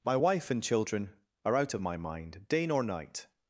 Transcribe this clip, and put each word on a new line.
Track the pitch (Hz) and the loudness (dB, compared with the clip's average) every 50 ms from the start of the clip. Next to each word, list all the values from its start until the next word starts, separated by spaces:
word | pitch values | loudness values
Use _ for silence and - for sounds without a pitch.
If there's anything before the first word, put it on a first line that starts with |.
| _ | _
My | 127 131 | 2 2
wife | 131 147 180 196 175 - - | 4 4 4 2 2 0 -2
and | 131 117 107 | -2 -2 2
children | - 120 110 107 - 107 104 101 92 - _ _ _ _ _ _ | 2 2 2 2 2 -2 -2 -2 -4 -10 _ _ _ _ _ _
are | 107 117 | 2 2
out | 135 143 143 - | 2 0 0 -2
of | 101 | -4
my | 95 87 87 | -4 -4 -4
mind | 85 85 80 80 80 80 82 80 92 101 _ | -4 -6 -6 -6 -8 -10 -12 -14 -16 -4 _
day | 151 160 170 | 0 0 2
nor | 165 151 135 120 | 2 0 0 0
night. | 107 95 82 76 73 - - - _ _ _ _ | 0 -4 -6 -8 -10 -12 -14 -14 _ _ _ _